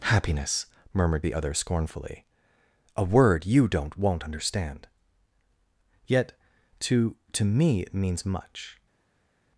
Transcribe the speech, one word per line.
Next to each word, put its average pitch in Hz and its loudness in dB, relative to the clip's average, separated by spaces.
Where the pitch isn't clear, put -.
"Happiness!" 80 0
murmured 82 0
the 82 -2
other, 76 -4
scornfully. - -6
"A 107 0
word 90 4
you 123 4
don't, 78 -4
won't 92 -2
understand. 78 -8
Yet 127 0
to 117 0
to 110 0
me 113 2
it - -10
means 92 -2
much. - -8